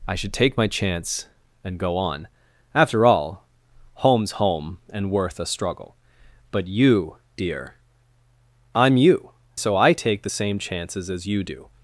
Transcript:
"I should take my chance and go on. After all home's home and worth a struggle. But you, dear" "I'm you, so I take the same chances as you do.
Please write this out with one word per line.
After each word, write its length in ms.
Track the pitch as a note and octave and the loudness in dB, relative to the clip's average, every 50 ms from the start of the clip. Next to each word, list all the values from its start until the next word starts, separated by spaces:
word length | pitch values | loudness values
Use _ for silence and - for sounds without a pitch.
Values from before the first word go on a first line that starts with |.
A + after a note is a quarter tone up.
| - | -6
"I 80 | - F#2+ | -6 -6
should 180 | - - G2+ - | -6 -6 -8 0
take 240 | - B2 C3+ - | 0 0 2 2
my 100 | - A2 | 0 -2
chance 600 | G#2 - - G#2 F#2+ F2 E2+ F2 - - - - _ _ _ _ _ _ _ - | -2 -2 -2 -2 -2 -2 -4 -6 -8 -8 -10 -10 _ _ _ _ _ _ _ -12
and 140 | F#2+ F#2 | -10 -8
go 200 | E2+ F#2+ F2+ F2 | -4 -4 -2 -2
on. 300 | F#2 F#2+ F2 D2 D2 E2 - _ _ _ _ _ _ _ _ - | -2 -2 -2 -4 -8 -12 -18 _ _ _ _ _ _ _ _ 2
After 320 | C#3+ D#3+ - - A2 A2+ | 2 2 4 4 4 4
all 400 | A#2+ A2+ D#2+ D2 D#2 F#2+ - _ _ _ _ _ _ _ - - - _ | 6 4 4 0 -6 -10 -16 _ _ _ _ _ _ _ -20 -20 -20 _
home's 360 | - - C3+ B2+ A2+ G#2+ G2 | 0 2 4 4 4 0 -4
home 480 | - - G#2 G2 F2 D2+ D2 D#2+ F2+ - _ - | -2 0 0 0 0 0 -4 -8 -10 -12 _ -12
and 220 | - G2+ G2+ F#2+ | -8 -6 -4 -2
worth 280 | G2 G2 F#2 F2 - - | 0 -2 -2 -2 -6 -8
a 60 | E2+ | -8
struggle. 500 | - - - G#2 F2+ E2+ - - - _ _ _ _ _ _ - - _ _ _ _ | -8 -6 -4 -4 -6 -6 -8 -14 -20 _ _ _ _ _ _ -20 -20 _ _ _ _
But 180 | - G#2 F2+ | -6 -4 -4
you, 500 | F2+ G2 G#2+ C3+ C3+ A#2 G2+ E2 D#2+ - _ _ _ _ | -2 0 4 4 6 6 4 2 -4 -12 _ _ _ _
dear" 380 | - F#2+ F2 D2+ C2+ C2 C2 _ _ _ _ _ _ _ _ _ _ _ _ _ _ _ _ _ _ _ _ _ | -6 -6 -6 -6 -8 -10 -14 _ _ _ _ _ _ _ _ _ _ _ _ _ _ _ _ _ _ _ _ _
"I'm 220 | A2+ B2 C3+ C3+ | 2 4 4 6
you, 320 | B2 C3+ F3+ D3+ - - - _ _ _ _ _ | 6 6 6 4 4 -2 -14 _ _ _ _ _
so 180 | - - A2+ G2+ | -6 -2 0 2
I 180 | F#2+ A2 D#3 E3+ | 4 4 4 4
take 280 | - - A#2 G#2 G2+ | 4 0 -2 -2 -2
the 80 | - | -4
same 320 | G2+ - - G#2+ G#2 G2+ G2+ | -8 -4 -2 -2 -2 -2 -4
chances 500 | - - F#2 F2 E2+ E2+ - G2 F2 F2+ | -6 -8 -8 -8 -8 -8 -8 -8 -6 -6
as 160 | F#2 F2 F2 | -8 -8 -4
you 180 | G2+ G#2 G2+ F#2 | -4 -2 -2 -2
do. 260 | D#2+ C#2+ B1+ - - _ _ | -4 -8 -14 -14 -20 _ _